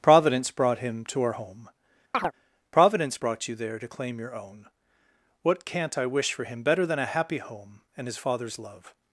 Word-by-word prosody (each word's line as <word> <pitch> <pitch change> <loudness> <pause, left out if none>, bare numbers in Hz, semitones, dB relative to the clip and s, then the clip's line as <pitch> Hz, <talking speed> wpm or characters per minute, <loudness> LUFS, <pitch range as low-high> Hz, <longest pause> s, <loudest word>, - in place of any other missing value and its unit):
Providence 155 -5 +8
brought 125 -3 +1
him 115 -3 -6
to 135 +3 -2
our 120 -2 +1
home. 110 +1 -12 1.0
Providence 165 - +6
brought 115 -2 -3
you 120 - -7
there 110 -1 -6
to 120 - -11
claim 125 -2 -8
your 120 +2 -10
own. 105 +1 -13 0.8
What 175 +1 +1
can't 165 -5 -3
I 125 - +1
wish 140 +2 +1
for - - -6
him 120 -2 -10
better 165 +7 +4
than 160 -3 -1
a 135 - +1
happy 160 -1 -1
home 105 -4 -16 0.2
and 125 - -8
his 115 - -6
father's 120 -3 -4
love - - -17
125 Hz, 190 wpm, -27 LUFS, 115-155 Hz, 1.0 s, Providence